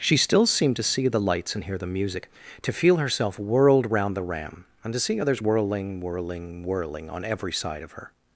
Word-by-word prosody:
She 155 - +5
still 200 - +5
seemed 145 - +3
to 115 - -3
see 130 +4 +2
the 115 -3 +1
lights 90 -3 -1
and 105 - -6
hear 95 -1 -6
the 90 - -8
music, 95 0 -5 0.3
to - - -2
feel 180 +1 +5
herself 120 - -1
whirled 125 +3 +4
round 100 -3 0
the 95 - -3
ram, 85 0 -8 0.2
and 110 - -6
to 125 - -2
see 215 - 0
others 135 - 0
whirling, 100 -3 -1
whirling, 85 -1 -8
whirling 80 -4 -5
on - - -9
every - - -4
side - - -4
of - - -15
her. - - -15
100 Hz, 215 wpm, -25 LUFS, 90-125 Hz, 0.3 s, She